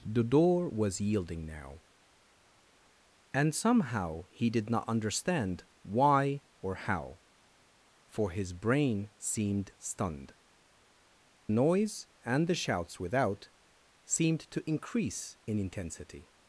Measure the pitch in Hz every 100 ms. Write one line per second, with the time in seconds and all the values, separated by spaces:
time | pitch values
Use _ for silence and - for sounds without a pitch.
0 | - 113 117 139 175 175 175 110 104 95
1 | 104 107 85 82 78 78 69 73 _ _
2 | _ _ _ _ _ _ _ _ _ _
3 | _ _ _ - 156 - 226 240 135 117
4 | 87 80 92 - 117 113 107 113 - 113
5 | 104 - - 175 98 90 - _ 90 107
6 | 143 139 139 139 _ _ 95 92 - 90
7 | 65 67 _ _ _ _ _ _ _ _
8 | _ - 104 90 92 90 107 139 143 104
9 | 104 _ - - 104 101 95 - - -
10 | 95 73 67 - _ _ _ _ _ _
11 | _ _ _ _ - 110 147 185 214 -
12 | - _ 120 135 170 180 - 95 85 -
13 | 90 123 117 101 - _ _ _ _ _
14 | - - 165 160 - - - 151 - 240
15 | 156 - - - - 107 95 - 87 -
16 | 90 73 76 _